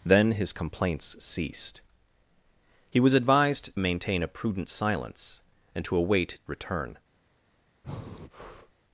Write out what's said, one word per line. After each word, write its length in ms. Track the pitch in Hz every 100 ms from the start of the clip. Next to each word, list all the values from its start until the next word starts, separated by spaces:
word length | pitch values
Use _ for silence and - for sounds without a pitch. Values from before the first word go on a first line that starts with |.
Then 280 | 85 98 107
his 200 | 104 90
complaints 640 | - 80 - 90 76 - -
ceased; 580 | - - 69 - - - _ _ _ _ _ _ _ _ _ _ _
he 100 | 123
was 140 | 131
advised 560 | 131 123 139 143 143 - -
maintain 420 | 92 87 - 92
a 80 | 82
prudent 400 | - 117 95 82
silence, 720 | - 107 80 57 - - - _ _ _ 98
and 80 |
to 100 | 92
await' 440 | 90 87 98 87 - -
Return. 520 | 73 - 87 62 - _ _ _ _ _ _ _ _ - - - - - - - - - _ _